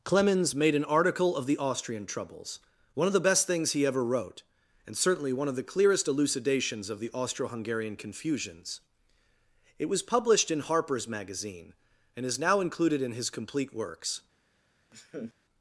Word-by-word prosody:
Clemens 185 -6 +4
made 155 +2 +4
an 145 0 +2
article 175 +4 +3
of 140 - -4
the 145 +2 +1
Austrian 125 -6 -4
troubles, - - -9 0.3
one - - +1
of 195 - +2
the 200 - +5
best 190 +1 +6
things 170 -4 +1
he 145 -1 +2
ever 130 -2 0
wrote, 120 0 -3 0.4
and 110 - -13
certainly 145 - +2
one 140 +3 -2
of 135 - -3
the 130 - -4
clearest 195 0 +3
elucidations 135 -6 0
of 110 -2 -7
the 115 0 -6
Austro 125 0 -4
Hungarian 110 -2 -5
confusions. 100 - -6 1.0
It 150 - -3
was 195 - +1
published 235 -5 +4
in 160 -2 0
Harper's 140 -6 -1
Magazine, 100 -5 -9 0.4
and 125 +1 -6
is 125 +1 -1
now 190 +5 +4
included 165 -4 0
in 125 -2 -3
his 115 -1 -3
complete 135 +4 -5
works. 110 - -5
135 Hz, 160 wpm, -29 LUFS, 115-165 Hz, 1.0 s, best